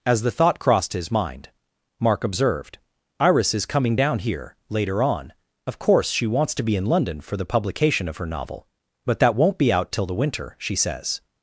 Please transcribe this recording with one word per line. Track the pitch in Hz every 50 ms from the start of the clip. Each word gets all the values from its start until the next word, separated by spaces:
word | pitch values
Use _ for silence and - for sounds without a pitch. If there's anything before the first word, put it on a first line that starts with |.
| _
As | 127 123 110 110
the | 123
thought | - - 165 170 -
crossed | - - 135 117 98 - - -
his | 92 85 -
mind, | 113 110 92 76 65 67 69 - _ _ _ _ _ _ _ _ _ _
Mark | 113 117 107 - -
observed:" | 107 95 104 135 127 85 71 - - - _ _ _ _ _ _ _ _ _
Iris | 143 175 175 131 104 - 117
is | 107 -
coming | - - 143 131 117 113
down | 107 135 151 139 101
here | 90 117 87 71 64 - _ _ _ _
later | 107 107 104 92 95 104 123
on. | 143 113 80 67 65 - _ _ _ _ _ _
Of | - -
course, | _ - - 202 131 - -
she | - - 123
wants | 110 110 135 151 - -
to | - 117
be | 110 104
in | 95 92
London | 110 156 185 135 92 78 80
for | - - 104
the | 95 92
publication | - - 117 101 98 - - 151 156 - - 95
of | 82 78
her | - 92
novel, | 80 80 76 64 - - - _ _ _ _ _ _ _ _ _
but | 127 117 -
that | 131 120 107
won't | 113 151 196 190
be | - 143 123 98
out | 90 92 _
till | - - 98
the | 90 90
winter, | 95 135 151 - - 73 58 -
she | _ - - 90
says. | - - 90 71 65 - - - - _ _ _ _